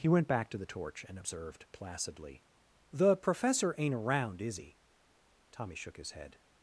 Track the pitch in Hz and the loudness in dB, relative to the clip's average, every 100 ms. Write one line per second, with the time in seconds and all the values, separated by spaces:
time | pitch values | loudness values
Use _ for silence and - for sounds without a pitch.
0 | 160 175 151 123 113 104 95 95 78 - | 8 6 6 2 0 -6 -8 -6 -8 -8
1 | - 95 90 85 80 - - - 95 87 | -14 -10 -8 -8 -10 -12 -20 -14 -12 -6
2 | - - 76 67 _ _ _ _ _ 139 | -8 -8 -14 -16 _ _ _ _ _ 4
3 | 196 190 - 175 247 262 180 156 151 123 | 6 6 2 2 2 2 2 2 0 2
4 | 110 139 117 90 113 98 80 _ _ _ | 2 2 0 -4 -6 -6 -12 _ _ _
5 | _ _ _ _ _ - 107 78 - - | _ _ _ _ _ -10 -8 -8 -12 -12
6 | - - 73 - _ _ | -12 -12 -16 -18 _ _